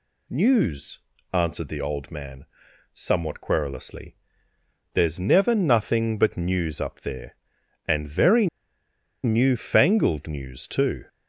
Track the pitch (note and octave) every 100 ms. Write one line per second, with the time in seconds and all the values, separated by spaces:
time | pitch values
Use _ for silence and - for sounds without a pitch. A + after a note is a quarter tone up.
0 | _ _ _ C3+ A3+ B3+ A2 C#2+ - -
1 | _ _ _ F2+ E2+ E2 D2 D2+ C#2+ D2
2 | - D2+ C#2 C2+ C#2+ _ _ _ _ -
3 | - F2+ D#2+ - - E2 C#2+ C2 - C#2
4 | C2+ _ _ _ _ _ _ _ _ F#2
5 | E2+ E2 F#2+ F3 G3 A3+ E3+ A#2 - A#2
6 | A2+ G#2+ G#2+ - F2 F#2 E2 D2+ C#2+ -
7 | - B1+ A#1+ _ _ _ _ _ - D2+
8 | D2 D#2 C#3 A#3 G3+ _ _ _ _ _
9 | _ _ A#2+ A2 C3+ B2 - G#2+ C#3+ G#3+
10 | B2 D#2 - D2 C2 C2 - - C3+ C2+
11 | - _